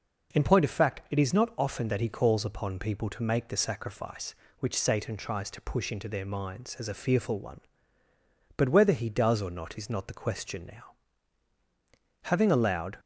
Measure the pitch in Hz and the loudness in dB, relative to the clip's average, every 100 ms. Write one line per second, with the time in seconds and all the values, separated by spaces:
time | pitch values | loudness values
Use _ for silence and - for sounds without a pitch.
0 | _ _ _ 151 143 190 143 - 147 - | _ _ _ 0 6 6 6 2 2 2
1 | - 143 135 185 - - 139 - 113 101 | -2 2 4 4 2 0 -2 -2 -2 0
2 | 113 - 120 110 107 - 101 92 110 101 | -2 2 4 4 0 -4 -4 -2 -4 -2
3 | 107 - 113 120 - 98 - 101 - - | -4 -2 0 0 0 -4 -2 -4 -8 -10
4 | - - - - _ _ 127 - - 107 | -12 -10 -14 -14 _ _ -4 0 0 0
5 | - 107 - 107 95 - - 127 - 107 | -2 -8 -4 -4 -6 -8 -4 -4 -4 -6
6 | 107 104 98 98 95 95 123 - 107 101 | -6 -6 -4 -4 -6 -8 -12 -10 -10 -6
7 | - 127 - 104 65 73 _ _ _ _ | 2 2 2 -6 -6 -16 _ _ _ _
8 | _ _ _ _ _ - 131 170 202 139 | _ _ _ _ _ 0 4 6 6 2
9 | 117 107 113 113 95 87 82 - 104 107 | -2 2 4 2 -2 -6 -10 -10 -6 -6
10 | - - - 98 - 92 82 117 - _ | -6 -6 -4 -4 -8 -10 -12 -16 -20 _
11 | _ _ _ _ _ _ _ _ _ _ | _ _ _ _ _ _ _ _ _ _
12 | _ _ - 175 214 135 110 87 87 - | _ _ -2 2 4 4 4 0 -4 -10